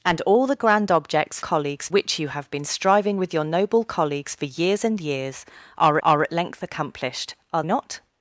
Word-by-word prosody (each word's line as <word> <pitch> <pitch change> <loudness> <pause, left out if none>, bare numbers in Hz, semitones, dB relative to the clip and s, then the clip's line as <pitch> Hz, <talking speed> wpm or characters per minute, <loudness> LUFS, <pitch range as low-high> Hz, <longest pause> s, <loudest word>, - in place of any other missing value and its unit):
"And 175 -2 +2
all 235 +7 +4
the 280 - +1
grand 210 -5 +3
objects 155 -2 +1
colleagues 145 -4 -3
which 200 0 +1
you 150 -2 -4
have 145 -1 -9
been 145 0 -6
striving 200 +5 +2
with 185 -2 -3
your 155 -2 0
noble 205 +8 +1
colleagues 145 -7 -3
for - - -6
years 175 - -1
and 220 -3 0
years 135 -3 -6 0.3
are 155 -1 +5
are 155 -1 +5
at - - -2
length 175 +2 -4
accomplished, 145 -7 -6 0.2
are 165 -1 +1
not?" 230 - -3
165 Hz, 190 wpm, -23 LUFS, 150-200 Hz, 0.3 s, are